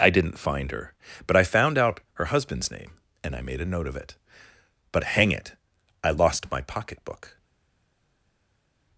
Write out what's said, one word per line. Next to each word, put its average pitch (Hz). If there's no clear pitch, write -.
I 92
didn't 87
find 69
her, -
but 90
I 92
found 131
out 120
her 85
husband's 82
name, 50
and 69
I 60
made 64
a 85
note 87
of 65
it. -
But -
hang 104
it, -
I 82
lost 82
my 65
pocketbook. -